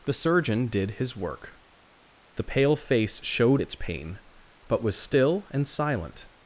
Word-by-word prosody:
The 140 - -1
surgeon 155 -10 +2
did 100 -3 -2
his 130 +4 -5
work. 95 -4 -10 0.7
The - - -4
pale 140 +3 +3
face 110 -7 0
showed 130 +3 +3
its - - -2
pain, 80 +6 -9 0.5
but - - 0
was - - +1
still 155 +9 +2
and 140 +1 -1
silent. 150 -1 -2
130 Hz, 150 wpm, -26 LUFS, 110-150 Hz, 0.7 s, pale